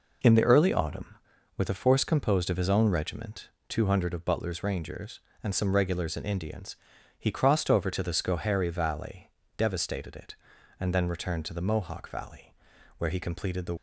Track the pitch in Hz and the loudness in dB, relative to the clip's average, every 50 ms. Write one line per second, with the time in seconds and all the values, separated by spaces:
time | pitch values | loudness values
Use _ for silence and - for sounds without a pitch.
0 | _ _ _ _ - 117 113 113 - - 123 147 165 190 - 92 80 76 - - | _ _ _ _ 6 6 8 8 8 6 6 6 6 4 2 0 0 -2 -4 -8
1 | - - - - _ _ _ _ _ _ _ - 95 - 98 - - 131 131 131 | -12 -12 -16 -20 _ _ _ _ _ _ _ -2 -2 -2 -2 2 4 4 4 4
2 | - - 160 147 - - 101 92 87 - 87 87 90 92 98 107 113 107 90 80 | 4 0 0 0 2 2 2 2 2 0 0 0 2 4 4 4 4 4 2 0
3 | 76 - - - - - - - - - _ _ _ _ - - 110 95 98 98 | -2 -4 -6 -8 -10 -10 -10 -14 -16 -18 _ _ _ _ -2 0 2 2 2 2
4 | 87 87 87 82 - 92 85 - - 87 87 - - 101 98 90 80 76 67 67 | 2 0 -4 -4 -2 -2 -2 0 -2 -6 -6 -4 -4 -2 -2 -2 -4 -6 -8 -10
5 | 95 110 - - _ _ _ _ - 104 95 - 104 98 95 98 98 92 90 87 | -10 -10 -12 -18 _ _ _ _ -6 -4 -2 0 0 2 4 2 2 2 0 -2
6 | 85 80 - 82 - 104 101 92 85 76 - - - - - _ _ _ - - | -2 -2 -4 -4 -4 -2 -2 -2 -4 -6 -10 -10 -12 -14 -16 _ _ _ -20 -20
7 | _ _ _ _ - 110 - - - 135 151 - - - 127 101 92 98 - - | _ _ _ _ -2 -2 0 4 4 4 4 4 2 2 2 2 2 -2 -4 -2
8 | 87 90 85 - - - 90 82 - 107 101 98 90 87 85 87 82 80 78 78 | -4 -2 -4 -2 -2 -2 -2 0 0 0 0 0 0 -2 0 -2 -2 -2 -2 -4
9 | 73 - - 87 - _ _ _ _ _ _ - 113 92 87 90 - - - 69 | -8 -12 -14 -16 -20 _ _ _ _ _ _ -2 -2 -2 0 -4 -4 -6 -6 -8
10 | 69 - - - - - - _ _ - - - - _ _ _ 92 90 87 92 | -8 -10 -14 -14 -16 -16 -20 _ _ -20 -20 -20 -20 _ _ _ -2 0 2 2
11 | 87 87 87 - - 90 87 82 80 - 82 87 87 98 110 110 95 - 82 - | 2 0 -2 -4 -4 -4 -4 -4 -4 -6 -6 -4 -2 0 0 0 -2 -4 -10 -12
12 | - - - - - - - - - - _ _ _ _ _ - - - - - | -10 -10 -10 -10 -10 -10 -16 -20 -20 -20 _ _ _ _ _ -20 -20 -20 -8 -4
13 | 85 80 80 90 - 90 85 - - 95 87 92 87 87 87 82 | -4 -2 -2 -2 -4 -4 -6 -4 -4 -4 -4 -4 -4 -4 -6 -6